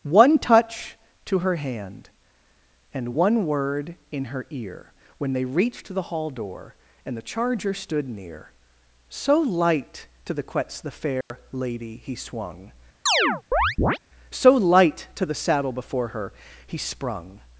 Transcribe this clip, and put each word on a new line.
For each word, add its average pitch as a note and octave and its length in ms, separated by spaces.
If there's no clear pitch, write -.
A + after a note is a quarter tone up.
One A3+ 360
touch - 580
to F#3 140
her F3+ 180
hand, A2 520
and A#2+ 220
one G3 320
word D3 520
in C#3 140
her B2+ 240
ear, G2+ 440
When C3+ 140
they C3 120
reached F#3 480
the F3+ 160
hall D#3 220
door, G2 440
and B2+ 100
the A2+ 60
charger A3+ 540
stood D3 340
near, F#2+ 420
So D4 300
light E3+ 680
to - 80
the C#3+ 80
quets - 400
the D3 80
fair C3 500
lady A#2 520
he C3 120
swung, G2 560
So C4 240
light F3+ 580
to F3+ 140
the D3 80
saddle C#3+ 380
before B2 340
her G#2 260
he - 140
sprung! G2 640